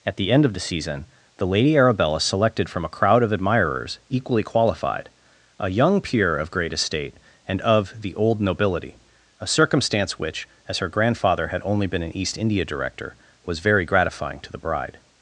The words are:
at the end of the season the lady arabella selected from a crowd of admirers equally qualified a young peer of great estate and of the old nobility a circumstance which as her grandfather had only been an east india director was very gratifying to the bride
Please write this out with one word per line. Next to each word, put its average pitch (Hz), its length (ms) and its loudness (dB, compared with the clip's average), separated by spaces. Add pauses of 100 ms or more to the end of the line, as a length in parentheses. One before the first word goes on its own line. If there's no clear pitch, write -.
at 98 140 -4
the 98 140 0
end 143 140 6
of 110 80 0
the 92 60 -6
season 78 460 -6 (320)
the 101 80 -2
lady 113 300 2
arabella 98 460 4
selected 104 480 0
from 87 140 -4
a 80 60 -6
crowd 107 320 4
of 107 100 0
admirers 95 680 0 (100)
equally 127 320 0
qualified 92 680 0 (500)
a 98 100 -4
young 151 320 4
peer 92 380 0
of 78 140 -4
great 85 200 -4
estate 78 440 -6 (300)
and 98 160 -4
of 107 380 2
the 101 160 -8
old 107 240 0
nobility 90 580 -2 (440)
a 104 60 -10
circumstance 113 680 2
which - 300 -6 (220)
as - 80 -6
her 98 100 -2
grandfather 92 640 2
had 90 160 -4
only 101 240 0
been 87 160 -4
an 82 120 -8
east 92 220 -4
india 104 260 0
director 69 520 -6 (280)
was 87 140 -6
very 98 280 2
gratifying 80 560 0
to - 100 -18
the - 80 -14
bride 76 400 -6 (220)